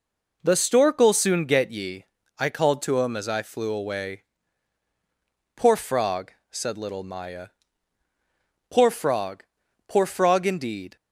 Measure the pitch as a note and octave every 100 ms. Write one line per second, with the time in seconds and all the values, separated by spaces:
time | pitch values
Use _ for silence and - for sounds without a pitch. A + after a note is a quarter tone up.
0 | _ _ _ _ D#3 F3+ - A#3+ D4 D4
1 | A#3 G#3 G3 F3+ C#3+ C#3 A#2 A2 F#2+ F#2+
2 | _ _ _ - C#3 - D#3 C3+ - C3
3 | B2+ A2+ G2+ A2 G#2+ - A2 G#2+ G2+ G2
4 | F#2+ G2 _ _ _ _ _ _ _ _
5 | _ _ _ _ _ _ A#3+ G#3+ - B2+
6 | G#2+ F#2 G2 _ _ - B2 G#2+ G#2 G2
7 | F#2+ F#2 F2+ F2+ F#2 _ _ _ _ _
8 | _ _ _ _ _ _ _ - A#3+ A3+
9 | D3+ A#2 G2 G2 _ _ _ _ _ G3+
10 | F#3+ - F3+ F#3 F#3 F#3 B2+ G#2 F#2 _
11 | _